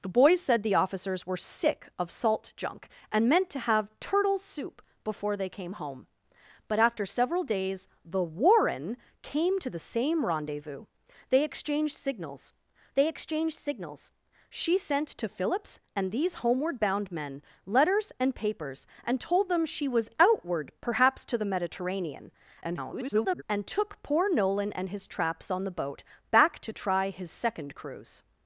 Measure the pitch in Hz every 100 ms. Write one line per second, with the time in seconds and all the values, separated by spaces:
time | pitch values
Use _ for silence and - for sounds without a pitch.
0 | 190 240 285 359 - 233 208 180 185 190
1 | 196 185 - 185 - - 320 - - -
2 | 175 - 226 220 - - 156 135 - -
3 | - 214 226 330 381 269 233 214 214 _
4 | - 403 403 392 - - 226 - _ _
5 | 214 202 208 202 190 - 175 - 151 131
6 | 95 _ _ _ - - _ 214 233 -
7 | 196 - 247 349 294 196 190 190 - _
8 | 165 190 170 160 302 440 208 131 156 240
9 | _ _ - 294 349 392 262 165 - 233
10 | 277 330 214 156 151 147 147 139 - _
11 | _ - _ 262 294 - - 294 302 -
12 | 277 233 160 151 - _ _ _ _ -
13 | 302 - - 311 320 - - 247 165 147
14 | - _ _ _ _ - - 370 - 285
15 | 302 - 208 - 190 392 - - _ -
16 | 190 220 359 - 240 254 311 254 202 202
17 | 202 165 147 139 _ _ - 226 320 403
18 | 415 - 262 - 214 214 143 135 - -
19 | - 254 - 359 359 349 320 - 277 240
20 | 214 - - 226 170 170 135 _ - 226
21 | 254 262 - 226 208 185 170 - 180 196
22 | 165 139 - _ _ - - 170 127 196
23 | 269 208 226 143 - 208 202 - 415 -
24 | - 302 403 294 190 196 202 - 185 190
25 | - - 165 165 - 185 196 175 139 147
26 | - - _ 220 320 - - - 208 190
27 | 196 185 175 - - 196 143 - 147 127
28 | 117 - _ _